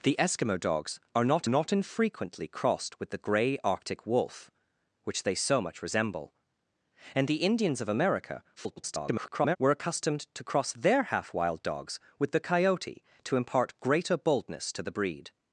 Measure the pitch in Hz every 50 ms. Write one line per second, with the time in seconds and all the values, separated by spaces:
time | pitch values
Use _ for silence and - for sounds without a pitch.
0 | - 135 139 - 156 185 - - 139 110 95 90 - 95 80 78 76 - - -
1 | _ _ _ 120 120 127 147 175 - 117 123 143 160 - 208 196 190 - - -
2 | 226 214 - - 104 87 - - 82 - - - - 127 95 - - - - _
3 | 101 - - 95 - 101 104 107 117 131 139 - - 101 92 - _ - 95 -
4 | _ 104 117 123 95 - - - - - _ _ _ _ _ _ _ _ _ _
5 | _ - - - - 104 92 - - - 139 127 95 82 - - - 85 - 107
6 | 110 110 87 80 71 - _ _ _ _ _ _ _ _ _ _ _ _ _ _
7 | - - - 135 139 139 151 156 165 190 233 220 220 170 135 - 117 101 107 117
8 | 170 196 139 92 - - 69 - _ _ _ - - 101 _ - - - - 78
9 | 73 - 120 110 - - - - 147 160 175 _ 131 135 147 - - 175 160 -
10 | - 165 151 147 - _ _ - 131 - - 147 127 - - 120 113 180 240 277
11 | 233 - - 98 - - - 90 85 85 82 80 - 92 76 71 69 - - -
12 | _ - _ _ 143 135 - 156 - - 175 175 180 190 190 175 - - - -
13 | _ _ _ _ _ - 135 127 120 - - 131 120 - - _ - 127 143 165
14 | 180 - 185 151 _ 165 147 117 - - 85 69 - - - - 90 85 80 107
15 | 101 92 78 71 67 - _ _ _ _